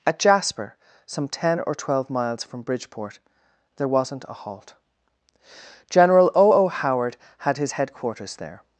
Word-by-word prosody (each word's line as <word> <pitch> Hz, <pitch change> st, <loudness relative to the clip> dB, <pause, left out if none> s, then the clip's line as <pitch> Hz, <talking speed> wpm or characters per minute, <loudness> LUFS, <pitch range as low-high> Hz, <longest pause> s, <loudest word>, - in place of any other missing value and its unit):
At 160 Hz, 0 st, 0 dB
Jasper, 200 Hz, -, +2 dB, 0.3 s
some 145 Hz, -2 st, -6 dB
ten 165 Hz, +4 st, -2 dB
or 150 Hz, -, -3 dB
twelve 135 Hz, -2 st, -3 dB
miles 120 Hz, -3 st, -4 dB
from 125 Hz, -2 st, -14 dB
Bridgeport, 115 Hz, -4 st, -9 dB, 0.6 s
there 140 Hz, -, -3 dB
wasn't 130 Hz, 0 st, -2 dB
a -, -, -13 dB
halt. -, -, -15 dB, 1.2 s
General 180 Hz, 0 st, +6 dB
O. 195 Hz, +4 st, +7 dB
O. 195 Hz, -1 st, +5 dB
Howard 125 Hz, -6 st, -3 dB, 0.2 s
had 140 Hz, -1 st, -2 dB
his 145 Hz, -1 st, -4 dB
headquarters 115 Hz, -7 st, -7 dB
there. -, -, -15 dB
135 Hz, 145 wpm, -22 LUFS, 120-165 Hz, 1.2 s, O